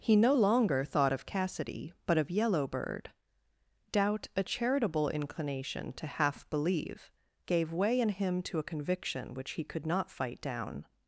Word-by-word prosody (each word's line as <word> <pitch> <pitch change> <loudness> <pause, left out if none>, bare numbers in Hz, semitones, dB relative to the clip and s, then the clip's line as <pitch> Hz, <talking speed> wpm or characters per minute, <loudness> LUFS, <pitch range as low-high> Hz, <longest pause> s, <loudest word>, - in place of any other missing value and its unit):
He 220 - +6
no 235 +6 +7
longer 215 - +5
thought 140 -2 +3
of 135 0 -2
Cassidy, 185 -4 -4
but 170 - +4
of 155 +1 +1
Yellow 190 -8 +2
Bird. - - -5 0.8
Doubt 205 +1 +2
a 195 0 0
charitable 230 - +1
inclination 145 -2 -4
to 155 - -7
half 145 -1 0
believe 155 +2 -1 0.3
gave 165 -2 +1
way 210 +8 +3
in 235 - +3
him 190 -3 0
to 165 - -2
a - - -2
conviction 150 -4 -3
which 130 +2 -6
he 160 - -4
could 160 0 -6
not 180 +4 0
fight 125 -2 -5
down. 70 +3 -5
170 Hz, 160 wpm, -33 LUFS, 145-205 Hz, 0.8 s, no